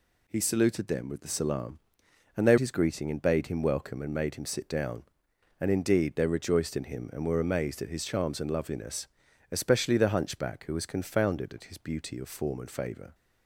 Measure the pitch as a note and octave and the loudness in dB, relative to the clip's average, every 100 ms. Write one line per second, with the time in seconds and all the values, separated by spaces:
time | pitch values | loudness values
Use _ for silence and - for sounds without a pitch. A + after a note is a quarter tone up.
0 | _ _ _ G#2+ - A2+ A#2 - G#2 D2 | _ _ _ -2 0 4 4 4 -4 -4
1 | B1+ C#2+ - - D2+ C#2 A#1 D#2+ _ _ | -4 -10 -8 -2 0 0 -4 -12 _ _
2 | _ _ _ - A2 A#2+ B2+ - E2 - | _ _ _ 4 8 8 6 2 2 2
3 | D2+ D2+ E2+ E2 - E2+ D#2 C#2 - C2 | -4 0 4 2 2 0 2 0 -4 -8
4 | D2 D2+ D#2 C#2+ D2 - - D#2 C2+ A#1 | -4 -2 -2 -4 -6 -6 -4 -4 -4 -6
5 | - _ _ _ _ _ F#2 F#2+ F2+ F#2+ | -14 _ _ _ _ _ 2 2 6 4
6 | D#2 - E2 E2 - F2 D#2+ C#2+ B1 C2 | 4 2 0 0 2 2 2 -6 -6 -8
7 | B1 C2+ E2 E2 E2 F#2 D2 - - E2 | -8 -4 0 0 2 0 0 -4 -8 -6
8 | - G#2 E2 C#2+ D2+ D#2+ D#2+ C#2 A1 - | -4 -2 -2 -2 -2 -4 -4 -8 -6 -10
9 | - _ _ _ _ F#2+ - B2 - A#2 | -12 _ _ _ _ -6 2 2 4 4
10 | G#2+ G2 - - C2 A1 - E2 - F#2+ | 4 4 -2 -4 -8 -8 -6 -6 -4 -6
11 | F2+ A2 G#2+ D#2+ B1+ - - F2+ - D#2+ | -2 0 2 0 -6 -10 -16 -14 -6 -6
12 | - B1 C2 - D2+ B1+ B1 - B1+ G1+ | -6 -10 -10 -6 -4 -4 -8 -6 -6 -8
13 | G1+ _ _ _ | -16 _ _ _